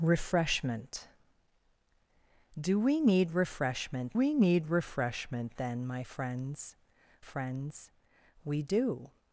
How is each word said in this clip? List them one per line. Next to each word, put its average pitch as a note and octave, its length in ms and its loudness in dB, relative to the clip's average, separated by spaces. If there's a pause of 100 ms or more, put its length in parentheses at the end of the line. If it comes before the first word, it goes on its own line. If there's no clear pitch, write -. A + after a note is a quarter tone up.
Refreshment. D#3+ 1080 0 (1500)
Do F#3 200 2
we C4+ 200 2
need F#3 340 4
refreshment C3 800 -2
we C4+ 220 2
need F3 360 4
refreshment B2 880 -2
then, B2 300 -4
my B2+ 160 -6
friends B2+ 760 -8 (440)
friends? C3+ 720 -8 (520)
We D3 180 -2
do. D#3 480 0 (240)